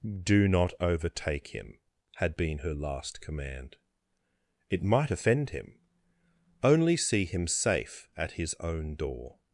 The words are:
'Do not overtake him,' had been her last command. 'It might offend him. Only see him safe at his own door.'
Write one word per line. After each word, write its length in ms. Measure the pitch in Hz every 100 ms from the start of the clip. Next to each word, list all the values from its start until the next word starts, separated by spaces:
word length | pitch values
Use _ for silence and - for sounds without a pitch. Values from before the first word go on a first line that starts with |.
'Do 440 | 113 98 90 101 101
not 260 | 90 87 -
overtake 680 | 87 85 85 - - 73 -
him,' 300 | 53 50 50 _ _ _ -
had 180 | 85
been 260 | 78 80 76
her 140 | 78
last 460 | 73 73 69 - -
command. 560 | - 78 69 65 65 - _ _ _ _ _ _ _ _ _
'It 120 | 92
might 300 | 95 120 147
offend 380 | 90 110 135 143
him. 280 | 67 - _ _ _ _ _ _ _ _ _
Only 320 | 127 160 165 170
see 300 | - 107 90
him 200 | 92 87
safe 600 | - 117 85 55 - - -
at 160 | 80
his 220 | - 80 -
own 340 | 82 82 78 73
door.' 440 | 71 62 62 - _